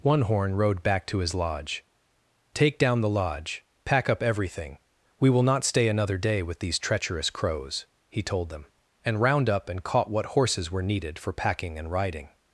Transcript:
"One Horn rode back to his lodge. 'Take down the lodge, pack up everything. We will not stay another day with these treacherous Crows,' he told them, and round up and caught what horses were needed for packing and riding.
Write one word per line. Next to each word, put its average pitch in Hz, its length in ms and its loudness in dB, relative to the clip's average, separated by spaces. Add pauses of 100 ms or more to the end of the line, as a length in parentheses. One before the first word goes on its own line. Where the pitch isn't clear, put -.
"One 143 220 4
Horn 98 320 0
rode 101 260 2
back 98 260 2
to 101 120 -2
his 87 160 -2
lodge. 78 500 -4 (680)
'Take 151 240 2
down 123 240 4
the 107 80 2
lodge, 87 540 -2 (220)
pack 135 240 2
up 117 140 0
everything. 101 560 -4 (400)
We 135 100 6
will 123 140 4
not 131 200 2
stay 120 240 2
another 104 300 0
day 104 240 0
with 85 180 -6
these 90 200 -2
treacherous 95 500 -2
Crows,' 76 560 -4 (240)
he 104 140 -4
told 87 260 -4
them, 76 160 -14 (400)
and 110 160 0
round 131 280 4
up 101 200 0
and 90 140 -6
caught - 260 0
what 107 180 -2
horses 107 440 0
were 92 100 -2
needed 92 380 -4
for - 160 -6
packing 87 440 -4
and 80 140 -8
riding. 85 380 -4 (240)